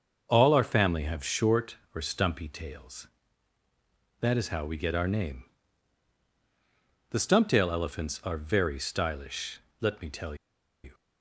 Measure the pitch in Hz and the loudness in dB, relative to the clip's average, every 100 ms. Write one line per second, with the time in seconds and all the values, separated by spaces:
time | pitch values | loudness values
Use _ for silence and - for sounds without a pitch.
0 | _ _ _ 117 135 147 117 110 98 80 | _ _ _ 6 8 6 4 4 4 2
1 | 76 76 - - 110 113 117 - _ - | -2 -4 -4 0 2 2 0 -18 _ -10
2 | - - 92 80 78 - 80 65 - - | -8 -2 -2 -2 -10 -10 -12 -12 -16 -18
3 | - _ _ _ _ _ _ _ _ _ | -18 _ _ _ _ _ _ _ _ _
4 | _ _ 120 123 - 82 76 80 85 85 | _ _ 0 0 -2 -4 -4 -4 -2 0
5 | 90 107 82 65 - _ _ _ _ _ | 0 -2 -4 -8 -16 _ _ _ _ _
6 | _ _ _ _ _ _ _ _ _ _ | _ _ _ _ _ _ _ _ _ _
7 | _ 117 - 202 226 117 90 85 82 - | _ -4 4 4 6 4 4 0 -2 -4
8 | 78 - 95 80 78 104 85 69 - - | -6 -6 -6 -6 0 2 2 -2 -6 -2
9 | 82 71 67 - - - _ _ 107 - | -2 -4 -10 -10 -10 -14 _ _ -2 -2
10 | 80 - 82 73 _ _ _ _ - _ | -12 -10 -10 -10 _ _ _ _ -20 _
11 | _ _ | _ _